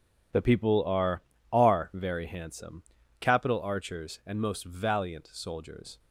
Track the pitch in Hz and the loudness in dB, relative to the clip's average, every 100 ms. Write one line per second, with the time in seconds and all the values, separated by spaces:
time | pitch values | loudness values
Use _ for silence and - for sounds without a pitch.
0 | _ _ _ 110 120 120 110 107 82 95 | _ _ _ 0 4 4 4 2 2 2
1 | 92 87 _ _ _ 120 120 92 78 95 | 2 -2 _ _ _ 6 6 6 0 -6
2 | 92 87 82 92 82 - 82 80 _ _ | -4 -4 -6 -10 -10 -12 -14 -16 _ _
3 | _ _ - 123 131 110 95 98 - 87 | _ _ 2 4 2 0 0 -4 -4 -10
4 | 78 - - 104 107 95 90 90 110 104 | -10 -14 -8 -2 -2 -4 -10 -4 0 0
5 | 92 78 - - - 82 78 71 - - | -2 -8 -14 -12 -8 -8 -10 -16 -16 -20
6 | _ | _